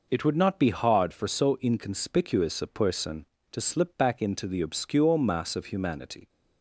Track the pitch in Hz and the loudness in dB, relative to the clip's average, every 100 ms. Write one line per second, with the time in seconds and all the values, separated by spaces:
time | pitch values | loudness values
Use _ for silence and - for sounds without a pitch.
0 | _ 127 151 151 190 - 131 - 117 107 | _ 0 2 4 2 4 2 4 4 4
1 | 90 - 104 - 139 135 123 113 101 101 | 2 -2 -6 0 0 2 0 -2 -4 -8
2 | - 180 - 101 80 - 76 - 101 - | -2 -2 0 0 0 -2 -10 0 0 0
3 | 82 78 78 _ _ - - 156 175 - | -8 -10 -14 _ _ -6 -4 -2 -2 2
4 | 131 - 104 95 101 92 80 - - 143 | 0 2 -2 -2 -4 -2 -2 -4 -2 2
5 | 156 160 120 85 85 95 - 101 90 73 | 2 2 0 -2 -4 -8 -6 -4 -4 -6
6 | 62 - - _ _ _ | -12 -16 -20 _ _ _